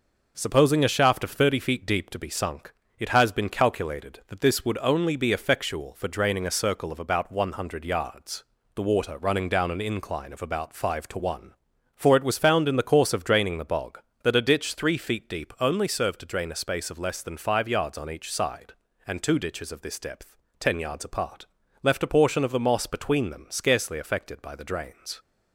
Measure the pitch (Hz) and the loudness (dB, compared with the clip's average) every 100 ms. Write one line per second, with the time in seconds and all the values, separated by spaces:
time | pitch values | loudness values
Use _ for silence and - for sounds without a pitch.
0 | _ _ _ - 110 131 147 151 131 - | _ _ _ -8 4 6 6 6 2 6
1 | 135 - 104 - 139 131 - 127 95 101 | 4 4 -4 2 2 4 0 -2 0 -2
2 | - 90 78 - 95 71 - _ _ _ | -2 -12 -8 -2 -2 -4 -14 _ _ _
3 | 110 120 117 101 101 - 123 - 82 71 | 2 4 4 2 -4 2 2 2 -6 -6
4 | - - _ 92 143 - 120 110 127 156 | -10 -20 _ 0 2 2 -2 0 0 2
5 | 170 143 123 101 - 131 - 82 69 - | 0 0 0 0 2 0 0 -8 -10 -8
6 | 95 98 101 95 90 - 107 92 82 80 | -8 0 0 0 -2 -2 -2 -2 -6 -8
7 | 85 87 - 98 95 87 90 82 85 85 | -2 -2 -2 -2 -2 -4 -8 -8 -2 -2
8 | 69 - - - _ _ _ - 101 104 | -4 -10 -14 -14 _ _ _ -4 2 2
9 | 92 73 92 98 92 95 87 87 107 104 | 0 -4 0 0 2 0 0 -2 -4 -6
10 | - 78 71 69 82 80 78 - 95 80 | -6 -8 -8 -12 -6 -6 -6 -4 -2 -2
11 | - 95 87 71 - _ _ _ _ _ | -6 -6 -4 -6 -12 _ _ _ _ _
12 | 143 135 135 - 160 165 147 131 - 147 | 6 6 4 2 4 4 4 0 4 4
13 | 135 107 - 107 98 82 78 82 64 - | 4 0 4 4 4 -2 -2 -2 -2 -16
14 | _ _ 120 120 117 147 - - 156 165 | _ _ 2 2 4 2 0 -2 -2 -2
15 | - 113 _ 87 73 - 127 190 196 - | -4 -6 _ -10 -10 -2 -2 0 -2 0
16 | 110 90 92 95 82 82 - 87 - 82 | -2 -2 -6 -4 -4 -6 -4 -6 -6 -6
17 | 92 - - 92 - 107 113 113 76 78 | -6 -6 -10 -6 0 0 0 -2 -2 -6
18 | 76 80 - - 82 - - - _ _ | -10 -10 -8 -4 -4 -4 -18 -20 _ _
19 | - 90 - 160 82 - 82 78 78 - | -8 -4 0 0 0 -8 -12 -10 -10 -10
20 | 78 65 - _ _ _ 135 87 76 76 | -10 -12 -18 _ _ _ -2 -2 -4 -8
21 | - - 82 - - _ _ _ 135 135 | -8 -6 -6 -8 -20 _ _ _ 0 0
22 | 151 151 147 156 131 127 123 117 - - | 2 4 4 4 0 2 2 2 0 -6
23 | - 143 101 67 - - 135 120 - 78 | 0 0 0 -6 -10 -2 2 2 0 -8
24 | - 98 - - 73 73 71 90 67 - | -4 -6 -6 -14 -12 -14 -6 -6 -6 -14
25 | - - _ _ _ | -14 -14 _ _ _